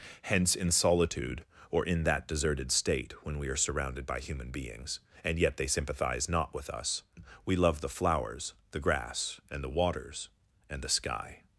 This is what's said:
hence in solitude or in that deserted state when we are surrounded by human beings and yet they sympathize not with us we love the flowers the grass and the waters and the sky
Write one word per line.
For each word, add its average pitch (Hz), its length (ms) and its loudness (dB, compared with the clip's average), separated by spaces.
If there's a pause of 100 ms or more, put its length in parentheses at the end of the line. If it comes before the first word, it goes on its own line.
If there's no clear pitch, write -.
(240)
hence 90 320 4
in 87 160 0
solitude 82 720 4 (240)
or 82 160 2
in 82 180 2
that 76 240 2
deserted 73 440 0
state 69 420 0 (120)
when 76 140 -4
we 71 80 -4
are 65 80 -2
surrounded 67 500 -2
by 64 140 -4
human 65 320 -8
beings 62 480 -8 (240)
and 82 160 0
yet 78 180 4
they 69 100 0
sympathize 69 600 0
not 82 260 0
with 69 160 -8
us - 340 -4 (420)
we 95 100 2
love 85 260 4
the 69 80 -4
flowers 65 640 0 (180)
the 80 80 -4
grass 69 600 0 (100)
and 73 140 -6
the 65 60 -4
waters 85 600 0 (400)
and 69 120 -6
the 64 80 -8
sky - 540 -4 (160)